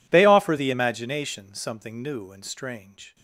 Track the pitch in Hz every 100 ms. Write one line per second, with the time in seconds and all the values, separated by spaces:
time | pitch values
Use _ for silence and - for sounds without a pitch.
0 | _ 170 202 202 190 147 135 127 123 110
1 | 120 147 143 - 98 101 - 113 113 113
2 | 135 135 95 98 98 - 135 117 98 98
3 | - _